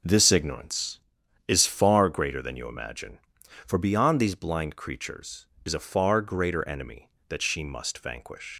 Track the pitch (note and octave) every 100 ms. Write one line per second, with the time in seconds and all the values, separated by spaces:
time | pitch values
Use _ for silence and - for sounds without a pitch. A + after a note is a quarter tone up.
0 | E2+ G#2 - F2+ D2 B1 - - - -
1 | _ _ _ _ - F#2 - - G2+ G#2
2 | F#2+ D#2 C#2+ C2 B1 B1+ A#1+ A#1 A1+ B1
3 | - - _ _ - - - F#2+ G2 G#2
4 | C#3 D3+ A2 F2 E2 E2 D#2 - - B1+
5 | - - - - _ _ - D#2+ - G2
6 | F#2+ G#2+ G#2 F#2 F2 E2+ - D2 A#1+ A#1
7 | _ _ _ D#2 - E2+ D2 B1+ - -
8 | B1+ B1 - - -